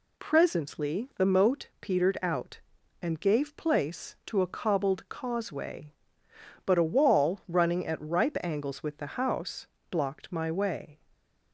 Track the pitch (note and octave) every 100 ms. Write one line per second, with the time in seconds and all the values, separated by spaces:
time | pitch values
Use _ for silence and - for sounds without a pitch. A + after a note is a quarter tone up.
0 | _ _ - D#4 E4+ E3+ C#3+ - D3 E3+
1 | C4 - F#3+ F#3 G#3 C#4 - _ - F3+
2 | F#3 F#3+ F3+ C#3+ - - _ _ _ _
3 | E3+ D#3+ G3 A3+ D4 - D#4+ A#3 D3 -
4 | - - - G#3 F#3 - A3 G3 G3 F#3
5 | - - B3 A#3+ A3+ C#3 C3+ - D3+ _
6 | _ _ _ - - - - F3 D#3+ A3
7 | D4 E3+ D3 G3 - E3+ E3+ F3 - D#3+
8 | D3+ E3+ C4+ - F3 D3+ C#3 - D3+ -
9 | C#3+ - B3+ B2+ - - - _ _ F3
10 | C#3 - - E3+ D#3+ E3+ G3+ C3+ C#3+ C#3+
11 | _ _ _ _ _